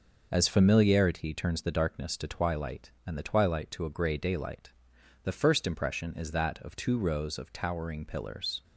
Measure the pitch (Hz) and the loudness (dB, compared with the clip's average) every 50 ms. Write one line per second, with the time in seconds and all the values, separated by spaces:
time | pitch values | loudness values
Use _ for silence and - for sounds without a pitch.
0 | _ _ _ _ _ _ - 90 87 - - 104 95 98 107 113 107 101 98 101 | _ _ _ _ _ _ 0 2 2 4 6 6 8 8 8 8 8 6 6 6
1 | 98 87 82 - - 78 78 - - 87 82 82 - 85 80 82 80 80 _ - | 6 4 2 -2 -6 -8 -6 -4 -2 -2 -2 -2 -4 -2 0 0 0 0 _ -6
2 | - 76 - - - 73 - - 85 85 80 76 73 65 67 - - - _ _ | -6 -6 -6 -6 -6 -8 -4 -2 0 0 0 -2 -4 -6 -8 -10 -14 -20 _ _
3 | _ 92 80 73 - - - 107 104 90 82 78 76 - - - 85 78 73 - | _ -8 -8 -6 -6 0 2 2 4 4 2 -2 -4 -8 -8 -6 -6 -6 -2 -2
4 | 85 80 76 73 - 90 92 78 - - - - - - _ _ _ _ _ _ | 0 0 0 0 -2 -2 -2 -2 -4 -8 -10 -12 -18 -20 _ _ _ _ _ _
5 | _ - _ _ _ 95 90 - - 151 156 139 - - 80 - - 69 - - | _ -20 _ _ _ -8 -4 2 2 2 2 2 0 -4 -4 -2 -4 -4 -4 -4
6 | - 85 80 - 82 76 78 80 80 78 - - - 78 - - - 127 123 120 | -8 -8 -6 -6 -8 -4 -2 0 -2 -2 -4 -6 -12 -12 -10 -4 -2 0 0 2
7 | 101 85 78 76 76 76 - - 67 - - - - 87 87 85 82 82 78 76 | 0 0 0 0 -4 -4 -6 -10 -12 -14 -8 -6 -4 -4 -4 -4 -6 -6 -6 -8
8 | 76 - - 73 52 52 53 - - - - - _ _ _ | -8 -6 -6 -6 -6 -6 -10 -6 -6 -6 -6 -8 _ _ _